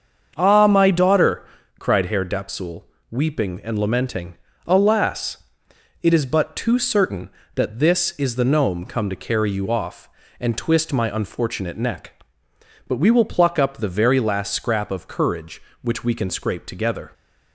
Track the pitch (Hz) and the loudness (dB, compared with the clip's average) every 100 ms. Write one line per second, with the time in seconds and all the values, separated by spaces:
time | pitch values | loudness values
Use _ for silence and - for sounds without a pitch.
0 | _ _ _ - 190 208 208 196 196 175 | _ _ _ 0 4 6 6 6 4 4
1 | 180 196 139 87 - - _ _ - 104 | 4 6 4 2 -10 -20 _ _ 2 2
2 | 92 101 92 98 - - 90 85 _ _ | 2 -2 -2 -4 -6 -8 -8 -10 _ _
3 | _ 120 156 151 98 90 113 107 104 120 | _ -4 -2 -2 -4 -4 -6 -2 0 0
4 | 127 92 87 - _ _ - 190 202 220 | -2 -6 -10 -16 _ _ 0 2 4 2
5 | 123 - - - _ _ _ _ _ _ | -2 -4 -12 -12 _ _ _ _ _ _
6 | 170 165 131 156 - - - 247 - 208 | 2 2 2 0 0 -4 0 0 0 0
7 | 190 90 92 _ _ - 135 110 156 175 | 0 -2 -8 _ _ -4 -4 0 0 2
8 | - - 139 117 123 151 117 87 87 120 | -4 -4 -4 0 0 2 0 -2 -6 -4
9 | 101 92 - 113 107 98 98 117 90 - | -4 -6 -4 -2 0 -2 -2 -2 -4 -10
10 | _ _ _ _ 120 113 - 160 - 131 | _ _ _ _ -4 -2 0 0 2 -2
11 | 113 107 104 - 117 - 90 87 120 92 | -2 -2 -6 -4 -4 -2 -6 -4 -4 -4
12 | - _ _ _ _ _ _ _ - 123 | -14 _ _ _ _ _ _ _ -6 2
13 | 185 240 220 - 170 - 139 - 104 90 | 4 4 2 2 2 4 0 0 -4 2
14 | 113 135 110 101 98 - - 110 104 92 | 2 2 2 -2 -4 -6 -2 -2 -2 -8
15 | - - 139 85 80 - - _ 120 113 | -8 -4 -2 -2 -10 -18 -20 _ -6 -2
16 | 120 113 95 - 117 90 - 92 113 92 | -4 -2 -4 -4 -4 -6 -8 -6 -4 -4
17 | 78 _ _ _ _ | -12 _ _ _ _